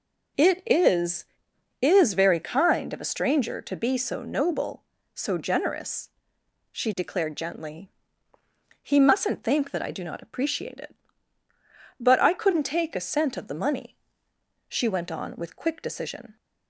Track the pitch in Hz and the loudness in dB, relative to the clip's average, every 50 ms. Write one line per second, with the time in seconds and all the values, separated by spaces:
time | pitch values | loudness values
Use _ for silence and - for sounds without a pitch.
0 | _ _ _ _ _ _ _ - 294 370 359 349 _ - 262 339 359 233 185 175 | _ _ _ _ _ _ _ 4 4 4 4 2 _ 2 4 6 6 6 4 4
1 | 175 175 - - - _ _ _ _ _ _ _ _ _ _ _ - 285 370 403 | 0 -2 -4 -8 -12 _ _ _ _ _ _ _ _ _ _ _ 2 6 6 6
2 | 339 214 185 175 190 196 175 165 170 - - 262 330 349 220 156 147 147 - - | 6 6 4 4 4 4 4 2 -2 -2 0 2 2 2 2 0 -2 -6 -8 -8
3 | 151 - - - 175 220 302 302 226 - - 87 - - 196 165 - 247 262 247 | -8 -8 -4 -2 0 2 2 2 0 0 -4 -8 -6 -8 -6 -4 -2 -2 -2 -2
4 | - - 175 175 160 160 170 185 285 349 311 156 110 101 - - _ _ _ _ | -4 -4 -6 -6 -6 -4 -2 0 0 0 0 -2 -4 -4 -6 -12 _ _ _ _
5 | _ _ _ - - - 185 170 - 185 180 214 415 - - - - - - - | _ _ _ -8 -4 -2 -4 -2 -2 -2 -2 0 0 -2 -6 -6 -8 -10 -10 -12
6 | - _ _ _ _ _ _ _ _ _ _ _ _ _ _ - - 226 196 - | -12 _ _ _ _ _ _ _ _ _ _ _ _ _ _ -6 -4 -4 -4 -4
7 | 175 - - 180 160 156 151 - 165 170 - - 160 151 156 160 190 - _ _ | -6 -4 -2 -2 -2 -2 -4 -6 -8 -8 -8 -8 -10 -10 -10 -12 -16 -18 _ _
8 | _ _ _ _ _ _ _ _ _ _ _ _ _ _ _ _ _ - 285 285 | _ _ _ _ _ _ _ _ _ _ _ _ _ _ _ _ _ 2 4 6
9 | 269 277 381 - - 427 214 - - 226 269 311 277 - - 160 - - 170 190 | 6 6 6 4 0 -4 -4 -2 0 0 0 0 0 -2 -6 -6 -6 -6 -8 -8
10 | 175 170 - - - _ - - 269 285 - - - - - - - - - _ | -8 -8 -8 -10 -12 _ -4 -4 -2 -2 -2 -6 -8 -10 -10 -12 -16 -16 -18 _
11 | _ _ _ _ _ _ _ _ _ _ _ _ _ _ _ - - - _ _ | _ _ _ _ _ _ _ _ _ _ _ _ _ _ _ -20 -20 -20 _ _
12 | 233 247 262 - - 294 370 - - 392 339 320 285 - 277 339 339 320 - 185 | 4 4 6 6 6 2 2 4 2 2 2 2 0 0 0 -2 -2 -2 -4 -6
13 | - - - 285 320 269 - - - - 147 160 185 277 302 - - - _ _ | -6 -2 -2 0 0 0 -2 -6 -8 -8 -6 -2 -2 -2 -2 -2 -6 -12 _ _
14 | _ _ _ _ _ _ _ _ _ _ _ _ _ _ - - 254 226 185 180 | _ _ _ _ _ _ _ _ _ _ _ _ _ _ -4 -2 -2 0 0 -2
15 | 170 - 165 139 - - - - 175 165 - _ - 330 320 - - 151 - - | -4 -4 -6 -6 -6 -8 -6 -8 -10 -10 -10 _ -2 -2 -2 -2 -8 -8 -6 -6
16 | 170 - - - - - - _ _ _ _ _ _ | -8 -8 -8 -12 -14 -18 -20 _ _ _ _ _ _